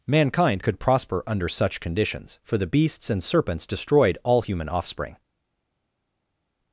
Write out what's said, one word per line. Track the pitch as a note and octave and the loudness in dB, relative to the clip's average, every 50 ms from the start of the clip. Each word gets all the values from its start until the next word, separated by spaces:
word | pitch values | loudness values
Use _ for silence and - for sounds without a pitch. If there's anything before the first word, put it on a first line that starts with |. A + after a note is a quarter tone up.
| _ | _
Mankind | - C3+ D#3 D3+ C3 - F3 F3+ D3 G2+ F#2 | 2 2 2 2 2 2 2 2 2 0 0
could | - - F#2+ - | -2 -2 -2 0
prosper | - B2+ C3 B2+ - _ F#2+ F2+ - | 2 2 2 2 0 _ -4 -4 -2
under | - A2+ G2 F2 E2 | -2 -2 -2 -2 -2
such | - - A2 F#2+ - - | 0 0 0 0 -2 -4
conditions, | - F2 E2 F2+ - - - - G1+ - - - _ | -6 -4 0 0 0 -2 -2 -8 -10 -14 -14 -14 _
for | - A#2 | -4 -2
the | G#2 F#2+ | -2 0
beasts | F2 - C#3+ D#3+ D3+ - - - - | 2 2 2 2 2 0 0 0 0
and | A2+ F#2+ - | 0 0 -2
serpents | - - E3+ C3 - F2 D#2+ - | 0 0 0 0 0 -4 -4 -4
destroyed | - G2+ - - - C#3 D3 B2+ G2 E2 - _ | -6 -6 -6 -2 2 4 6 6 4 2 0 _
all | B2 B2 A#2+ | 2 2 2
human | - - G2 E2+ D#2+ D2+ | 2 0 -4 -4 -4 -2
offspring. | E2+ F2 - - - - D2+ - - _ _ _ _ _ _ _ _ _ _ _ _ _ _ _ _ _ _ _ _ _ _ _ _ _ _ _ _ _ _ _ | -4 -4 -4 -4 -6 -8 -8 -10 -10 _ _ _ _ _ _ _ _ _ _ _ _ _ _ _ _ _ _ _ _ _ _ _ _ _ _ _ _ _ _ _